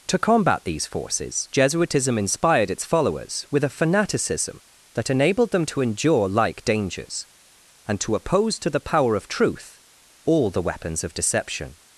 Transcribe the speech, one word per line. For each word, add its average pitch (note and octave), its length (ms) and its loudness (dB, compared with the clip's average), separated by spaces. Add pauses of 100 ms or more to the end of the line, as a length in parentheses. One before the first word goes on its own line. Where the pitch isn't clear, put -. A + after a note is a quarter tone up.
To F#3 120 0
combat G3+ 460 2
these D#2 220 -4
forces, - 640 -6
Jesuitism C#3 640 2
inspired G#2+ 520 2
its - 160 -6
followers F#2+ 640 -2
with C#3+ 140 2
a C#3+ 60 0
fanaticism - 920 -2 (320)
that - 160 -2
enabled E3 420 2
them F3 160 2
to - 140 -4
endure A#2+ 460 2
like G2 380 0
dangers, G#2 600 -2 (600)
and G2+ 140 -2
to A2 140 -2
oppose G3+ 440 0
to E3 120 -2
the - 100 -2
power B2+ 340 2
of G2 120 -4
truth - 520 -2 (460)
all D3 260 4
the F#2+ 100 -2
weapons E2 420 -4
of F2+ 120 -8
deception. D2+ 600 -4 (200)